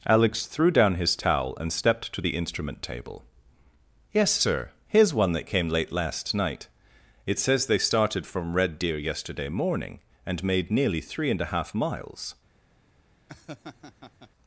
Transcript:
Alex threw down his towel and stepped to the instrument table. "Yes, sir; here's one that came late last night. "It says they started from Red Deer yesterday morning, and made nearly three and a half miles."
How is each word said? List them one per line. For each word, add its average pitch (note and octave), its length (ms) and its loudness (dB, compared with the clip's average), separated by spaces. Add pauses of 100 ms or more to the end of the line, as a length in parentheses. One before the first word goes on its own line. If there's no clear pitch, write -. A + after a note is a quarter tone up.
Alex A2 400 4
threw E3+ 240 2
down G#2+ 240 6
his E2+ 200 0
towel C#2 440 0
and E2 120 -4
stepped - 400 0
to - 100 -8
the E2+ 180 -2
instrument D#2+ 440 -6
table. G#1+ 440 -10 (880)
"Yes, G#3 180 4
sir; C#2+ 400 0 (160)
here's G#3 260 6
one G2 200 4
that D#2+ 140 -2
came F2 200 0
late D#2+ 240 0
last - 420 -4
night. F#2 360 -4 (580)
"It G2 100 0
says C3+ 300 0
they G#2 120 4
started G#2+ 460 2
from E2+ 280 -4
Red F2 260 2
Deer E2+ 180 0
yesterday D2 520 -6
morning, F2+ 500 -4 (260)
and F2 160 -4
made F#2 300 0
nearly G#2 300 2
three D3+ 280 -4
and F#2+ 120 0
a E2+ 60 -2
half D#2+ 280 -4
miles." - 640 -6 (2000)